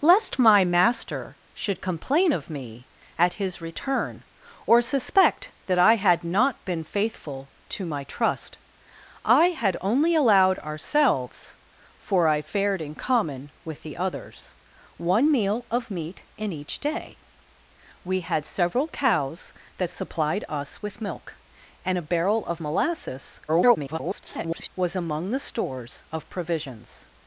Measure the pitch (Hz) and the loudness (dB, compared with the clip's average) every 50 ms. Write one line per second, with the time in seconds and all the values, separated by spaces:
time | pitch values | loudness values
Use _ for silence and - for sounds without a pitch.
0 | 285 311 359 453 - - - - 247 226 208 202 185 175 175 175 180 226 240 - | 8 8 6 8 6 0 2 4 6 6 6 6 4 4 4 4 4 4 2 0
1 | - - 156 135 120 117 - _ _ _ _ - - - - - - 190 175 156 | -2 -4 -4 -6 -6 -8 -12 _ _ _ _ -6 -4 -4 -4 -2 -2 -4 -4 -4
2 | - - 269 339 381 359 220 156 - - 156 143 131 113 110 120 123 _ _ _ | -2 0 2 2 4 2 2 0 -2 -4 -6 -6 -6 -8 -10 -12 -16 _ _ _
3 | - - - - 170 180 - - 202 185 - - 165 165 160 - - 269 277 233 | -20 -18 0 2 2 2 2 -2 -4 -4 -2 -6 -8 -6 -6 -6 -4 -2 0 0
4 | 160 123 110 120 - _ _ _ - - - - - - 226 233 233 - - 269 | -2 -2 -6 -12 -16 _ _ _ -20 -20 -20 -12 2 4 4 4 4 2 0 -2
5 | - - _ 381 - - - - - - _ _ _ - 220 180 180 202 233 202 | -2 2 _ 6 6 6 2 -2 -14 -14 _ _ _ 0 2 4 6 6 4 4
6 | 196 202 175 165 - 170 175 196 240 277 - _ _ - 175 165 156 - - 202 | 4 4 4 4 2 0 2 2 2 2 0 _ _ -4 -4 -4 -4 -4 -2 -2
7 | 202 226 - - - 151 135 135 139 - _ _ _ _ - - 190 165 156 143 | -2 -2 -4 -8 -8 -8 -8 -8 -8 -12 _ _ _ _ -6 -6 -4 -4 -4 -4
8 | 139 - - - 233 190 139 - - - - - _ _ _ _ _ - - - | -6 -8 -2 0 0 0 0 -2 -8 -14 -14 -18 _ _ _ _ _ -20 -20 -20
9 | - - - - - - 233 285 339 359 339 269 240 196 175 - - 196 226 277 | -20 -20 -20 -8 2 2 4 4 4 2 2 0 -2 -2 -2 0 -2 0 2 2
10 | 302 339 339 320 277 233 202 190 190 190 190 - - 151 151 156 - - - 202 | 2 2 2 4 4 6 6 6 6 4 2 0 -4 -8 -8 -6 -8 -2 2 2
11 | 302 226 156 131 127 - - - - - - _ _ _ _ _ - - _ _ | 4 4 2 0 -2 -6 -10 -12 -14 -14 -16 _ _ _ _ _ -20 -20 _ _
12 | - - 202 180 170 160 151 151 151 - - 202 196 202 196 175 160 143 151 - | -6 0 0 2 4 2 2 0 -4 -4 -4 -2 0 0 -2 -2 -4 -8 -8 -8
13 | - - 254 233 190 156 139 127 139 143 _ _ _ 160 151 - - 156 - - | -2 0 0 0 0 -2 -4 -8 -10 -12 _ _ _ -10 -10 -8 -8 -10 -6 -4
14 | 180 190 151 131 104 110 - - - - - _ _ _ _ - - - _ - | -4 -4 -4 -6 -10 -12 -14 -16 -16 -16 -18 _ _ _ _ -20 -20 -20 _ -4
15 | 170 170 185 226 277 311 302 247 202 196 208 247 - _ 226 247 226 - 196 175 | -2 0 2 4 4 4 4 2 2 0 0 -2 -4 _ -4 -4 -2 -2 -6 -4
16 | 156 165 190 - - _ _ - 214 208 175 147 151 - - - - 294 311 208 | -4 -6 -8 -12 -20 _ _ -6 -6 -4 -4 -6 -6 -8 -8 -4 -4 -4 -4 -4
17 | - - - - - _ _ - _ _ _ _ _ _ _ - - - - - | -8 -10 -16 -20 -20 _ _ -20 _ _ _ _ _ _ _ -20 -20 -20 -20 -14
18 | - 175 190 190 170 180 175 156 151 - - - 175 175 - 240 302 330 - - | -6 -2 -2 -2 0 0 -2 -2 -2 -4 -2 0 0 0 2 0 -2 -2 -4 0
19 | 285 240 190 156 139 135 160 - - - - - - - - - 185 170 - - | 0 2 2 2 0 -2 -6 -8 -10 -12 -14 -20 -20 -20 -6 -4 -4 -4 -4 -6
20 | 190 - - 170 156 151 170 208 - - 160 147 185 - - - - 208 - - | -8 -6 -2 -2 0 0 0 -4 -4 -4 -6 -6 -6 -6 -8 -8 -8 -10 -8 -6
21 | 220 196 139 107 - - - - _ _ - - - - - _ - 185 185 180 | -6 -6 -6 -8 -10 -18 -20 -20 _ _ -20 -20 -20 -20 -20 _ -4 -2 -2 -2
22 | 156 - 180 165 170 196 214 226 - - 170 - 165 147 156 185 247 330 339 - | -2 -2 -2 0 2 2 0 0 -2 -4 -6 -4 -4 -2 0 0 0 0 -2 -4
23 | - - 127 135 - - - - - - 156 170 185 247 233 156 143 135 156 160 | -4 -6 -6 -8 -8 -10 -10 -12 -4 0 2 4 6 6 4 4 0 -4 -6 -4
24 | 131 165 - - - - - 277 170 165 165 - - - _ - 180 170 170 190 | -4 -4 -6 -4 -6 -6 -4 -4 -4 -4 -4 -6 -8 -10 _ -2 -2 0 0 -2
25 | 175 165 151 151 175 190 233 277 - - - 240 196 147 131 131 117 120 - - | -2 -2 -2 -2 -2 -2 -2 -2 -4 -4 -4 -2 -4 -2 -4 -6 -8 -8 -10 -12
26 | - - - 156 - - - 185 165 156 170 156 - 139 120 107 - - - - | -10 -8 -8 -8 -8 -6 -8 -6 -2 -2 -2 -2 -2 -6 -10 -12 -14 -16 -16 -16
27 | - - _ - _ | -16 -20 _ -20 _